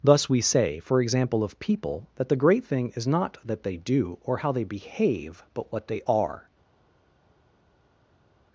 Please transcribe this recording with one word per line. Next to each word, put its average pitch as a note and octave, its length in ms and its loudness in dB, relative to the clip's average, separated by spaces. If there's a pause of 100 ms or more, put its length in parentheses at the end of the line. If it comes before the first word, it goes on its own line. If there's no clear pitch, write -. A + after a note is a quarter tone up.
Thus C#3+ 260 6
we B2+ 120 4
say, F2 380 0
for B2+ 220 2
example, A#2+ 420 0
of - 160 -6
people, D3 560 -4
that C3 140 -6
the D3 60 4
great E3+ 300 2
thing B2 300 -4
is A#2 120 -6
not E3 380 -2
that A2+ 180 -8
they F#2 140 -6
do F2+ 460 -2
or B2+ 140 -4
how D3 140 -4
they B2+ 120 -4
behave, G2 800 -4 (100)
but - 180 -8
what A2 160 -8
they B2+ 180 -6
are. G2 440 -2 (2000)